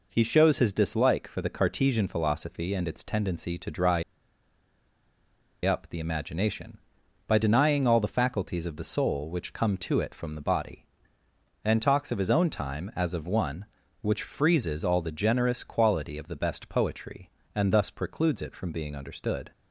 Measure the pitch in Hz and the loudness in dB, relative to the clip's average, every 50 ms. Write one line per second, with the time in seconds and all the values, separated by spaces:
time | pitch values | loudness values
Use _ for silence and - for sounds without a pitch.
0 | _ _ - 117 113 - - 156 156 160 147 - 127 104 - - 104 - - 113 | _ _ 0 0 2 4 6 6 6 6 6 6 2 2 4 2 2 2 4 2
1 | 123 131 101 73 - - - 95 87 90 - - 98 90 - - 135 139 123 113 | 4 4 2 2 -2 -6 -8 -4 -4 -4 0 0 0 0 2 2 0 2 2 2
2 | 101 90 - 87 80 76 78 - - 85 _ - 82 90 98 92 87 85 - - | 0 0 0 0 0 0 0 0 -4 -10 _ -4 -4 -2 -2 -2 -2 -4 -4 -6
3 | - - - 107 104 98 87 82 - 90 85 87 - - 78 - 90 90 87 85 | -6 -4 -2 -2 0 -2 -2 -4 -4 -6 -6 -4 -6 -8 -2 2 2 2 2 2
4 | 85 _ _ _ _ _ _ _ _ _ _ _ _ _ _ _ _ _ _ _ | -2 _ _ _ _ _ _ _ _ _ _ _ _ _ _ _ _ _ _ _
5 | _ _ _ _ _ _ _ _ _ _ _ _ - 95 92 - - - - 82 | _ _ _ _ _ _ _ _ _ _ _ _ 0 0 0 0 -4 -8 -6 -6
6 | 80 82 82 78 73 - 80 85 104 107 - - 76 - - - _ _ _ _ | -4 -2 -2 -4 -4 -4 -2 -2 -2 -2 -2 -4 -12 -14 -16 -20 _ _ _ _
7 | _ _ _ _ _ - 110 107 110 107 110 123 143 156 147 143 135 123 117 117 | _ _ _ _ _ 2 2 4 4 4 4 4 4 4 2 2 4 4 4 4
8 | 104 98 - - 123 127 - 104 90 - - 87 82 85 76 76 82 - - - | 2 0 0 0 0 0 0 -4 -4 -2 -4 -4 -4 -4 -6 -4 -4 -2 0 0
9 | 139 113 76 69 73 80 87 90 - - _ - 120 107 98 90 - - - 107 | 0 0 0 -2 -4 -4 -4 -6 -6 -6 _ 0 0 0 0 -2 -2 0 0 0
10 | 78 - - - - 78 76 78 73 95 92 78 - - - - _ _ _ _ | 0 -2 -6 -10 -8 -8 -8 -4 -2 0 0 0 -2 -8 -14 -18 _ _ _ _
11 | _ _ _ _ _ _ _ _ _ _ _ _ _ 110 110 110 - 139 135 143 | _ _ _ _ _ _ _ _ _ _ _ _ _ 2 2 2 4 2 2 2
12 | - - 120 98 98 90 123 151 180 82 - - 76 67 69 78 85 104 - 92 | 0 -4 -2 -2 0 2 2 2 2 0 -2 -4 -6 -4 -4 -6 -6 -6 -2 -2
13 | 90 85 87 82 76 85 98 113 90 71 71 87 104 _ _ _ _ _ _ _ | -2 -2 -2 -4 -4 -2 -2 0 0 -2 -4 -8 -12 _ _ _ _ _ _ _
14 | - 101 107 - - - - - 143 165 175 147 113 82 76 80 101 92 90 90 | -2 -2 -2 -2 -4 -12 -4 0 2 4 4 2 2 0 -2 -2 0 2 2 2
15 | 80 82 76 - 98 107 120 127 123 123 123 - - - - - 113 110 98 80 | 0 -2 -4 0 0 2 2 2 2 0 0 -2 -6 -6 0 2 4 4 4 2
16 | 73 - 76 76 73 - 85 71 85 85 78 - - - - 127 110 80 - - | -2 -4 -8 -8 -8 -8 -6 -2 -2 -2 -2 -4 -12 -4 -2 0 0 0 -2 -8
17 | - - - - 90 _ _ _ _ _ _ 104 101 98 90 107 98 - _ - | -12 -12 -14 -14 -16 _ _ _ _ _ _ 0 2 4 4 4 2 2 _ -6
18 | 95 - - - 160 165 139 - 78 69 - - - 87 - 82 78 76 73 71 | -6 -6 -2 0 0 0 0 -2 -6 -10 -8 -6 -6 -4 -4 -4 -4 -4 -6 -8
19 | 69 76 - - - 113 90 67 69 - _ _ _ _ | -8 -10 -12 -6 -4 -4 -4 -4 -6 -10 _ _ _ _